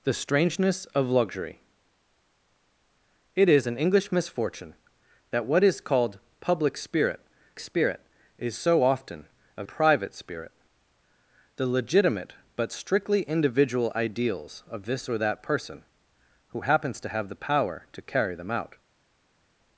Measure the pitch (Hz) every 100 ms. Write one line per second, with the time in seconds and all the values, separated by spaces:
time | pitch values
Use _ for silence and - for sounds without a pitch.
0 | - 117 - 143 170 - 190 185 - 143
1 | 127 127 110 95 80 - _ _ _ _
2 | _ _ _ _ _ _ _ _ _ _
3 | _ _ _ - 190 143 120 120 165 196
4 | - 180 - - 107 - 85 - _ _
5 | _ _ _ 120 113 165 196 - - 131
6 | 120 101 _ _ - 175 147 - - 165
7 | 113 - _ _ _ - - 175 131 87
8 | _ _ _ _ 120 107 170 170 127 131
9 | - 78 73 _ _ - 98 - 156 143
10 | 98 - - 85 80 _ _ _ _ _
11 | _ _ _ _ _ - 131 127 123 175
12 | 185 101 90 - _ - 113 - - 202
13 | 208 202 160 165 143 117 143 123 117 113
14 | 113 107 120 90 76 - - 110 101 127
15 | - 113 107 - - 147 - - _ _
16 | _ _ _ _ _ 117 127 156 139 -
17 | 104 104 101 - - 147 104 78 - -
18 | - 135 104 85 87 113 - - _ _
19 | _ _ _ _ _ _ _